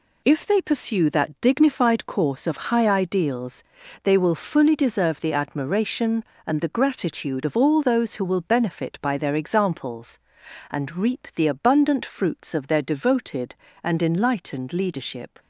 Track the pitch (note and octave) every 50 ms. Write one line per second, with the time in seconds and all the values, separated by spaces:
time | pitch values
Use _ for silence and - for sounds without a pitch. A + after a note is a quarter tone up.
0 | _ _ _ _ _ B3+ D#4 - - - G#4 G4 - - D4+ - - - A3 F#3+
1 | E3 D3 - D#3 - - - _ - B3 C4+ - D#4 D4 - - B3+ A#3 A#3 A3+
2 | - - - G#3+ E3+ C#3+ C3 - - E3+ D3 - - - A#3+ A#3+ A#3 G#3+ G3+ G3
3 | F#3+ F3 - G3 E3 D3 C3 B2 B2 B2 - - _ _ _ _ - - - -
4 | _ G3 F#3+ G3 F3+ F3 E3 - - - - D4 D4+ D4+ D#4 - C#4+ B3 - -
5 | F3+ E3 D#3 - - D#3+ D3+ D3 C#3+ - _ C#3+ C3+ C3+ F#3 G#3+ A3 - - -
6 | A#3 A3+ A3+ A3+ - _ _ _ _ - D#3 D3+ E3 D#3 - A3+ C4 C#4 B3+ -
7 | - E3 - - - C#3+ C3+ C3 C3 D3 - A#3 C4 D4 D4+ D#4 F#3+ B3 A#3+ A#3+
8 | A#3 G#3+ - - G3 F3 F#3 F#3 E3+ _ A3+ B3 A#3+ F3+ - - - - - -
9 | - C#3+ C#3 C#3 D#3 C#3+ C#3+ D#3 D3+ - - G#3+ G#3 F#3 D#3+ - - B2 A#2 A2+
10 | A#2 - - _ _ _ _ _ - - - - - - - C#3+ C#3+ C#3 D#3 F3
11 | G3 A#3+ B3+ - - - _ - D#3+ D3+ C3 - - A#3+ C4+ D4 D4 D4+ C#4+ B3
12 | - - - - G3+ E3 - _ - - - D3+ C3 - D#3 D3+ C#3 - D3+ C#3
13 | - B3 C4+ B3 - - - C3+ B2 B2+ - _ _ - _ - - E3+ E3 D#3+
14 | E3+ E3 E3 F3+ A3 B3+ B3+ F#3 _ - - B2+ B2+ B2+ E3 F3+ G3 F#3 E3+ C3+
15 | - - - B2 A#2+ - _ - _